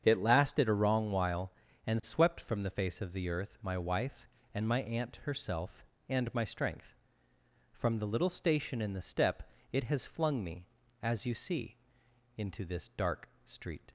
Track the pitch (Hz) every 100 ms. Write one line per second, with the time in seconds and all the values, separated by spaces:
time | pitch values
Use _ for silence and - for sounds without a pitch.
0 | 110 107 107 127 143 - 113 104 104 110
1 | 107 98 90 87 95 _ _ _ - 113
2 | - - 170 - - 104 98 - 95 -
3 | 95 95 90 85 101 - 95 92 87 90
4 | 135 - - _ _ 104 110 123 113 117
5 | 123 - - 139 - 85 90 - - _
6 | - 131 120 120 110 - 123 73 - -
7 | _ _ _ _ _ _ _ - 117 113
8 | 104 113 180 - 175 151 - 120 104 95
9 | - - 113 - - - _ 135 - 143
10 | - - 160 135 90 82 87 _ _ _
11 | 113 117 123 117 - 165 - _ _ _
12 | _ _ _ - 101 - 87 87 - -
13 | 92 78 - _ - - 87 78 -